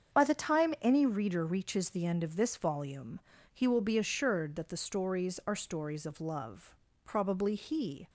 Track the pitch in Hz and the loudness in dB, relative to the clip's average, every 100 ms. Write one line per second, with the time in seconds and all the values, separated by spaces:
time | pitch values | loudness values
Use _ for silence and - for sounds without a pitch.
0 | _ - 285 302 - 311 330 302 233 277 | _ 4 4 2 2 4 4 2 4 4
1 | 269 202 208 175 160 185 - 202 175 180 | 4 2 0 0 0 -2 -2 -2 -2 -2
2 | 170 170 165 165 233 - 170 147 143 139 | 0 0 -2 0 -2 0 -2 -2 -6 -8
3 | 120 - _ - - - 254 240 202 220 | -10 -12 _ -20 -20 -2 2 4 2 0
4 | 208 - 277 185 151 151 - 170 - 202 | 0 0 2 2 -2 -6 -8 -8 -4 -2
5 | 185 185 180 175 - 202 - 165 151 151 | 0 0 -2 -4 -4 -4 -4 -6 -4 -6
6 | 156 147 160 151 113 98 - - _ _ | -8 -6 -6 -6 -8 -14 -20 -20 _ _
7 | - 214 196 190 202 208 - 311 202 143 | -4 -2 0 0 0 -2 -4 -2 -2 -6
8 | 175 | -12